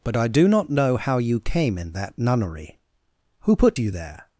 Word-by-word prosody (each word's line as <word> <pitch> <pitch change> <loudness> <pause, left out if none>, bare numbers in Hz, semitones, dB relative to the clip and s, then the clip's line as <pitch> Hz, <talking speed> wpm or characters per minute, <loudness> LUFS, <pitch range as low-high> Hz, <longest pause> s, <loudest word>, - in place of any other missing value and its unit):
But 120 0 -3
I 115 0 +1
do 150 +10 +5
not 210 -3 +3
know 140 -3 +1
how 130 +4 -1
you 120 -1 -1
came 130 - -2
in 85 -1 -10
that 100 0 -9
nunnery. 105 -11 -3 0.6
Who 215 - +4
put 220 - +3
you 110 -4 -2
there?" 85 -5 -12
120 Hz, 205 wpm, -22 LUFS, 100-145 Hz, 0.6 s, do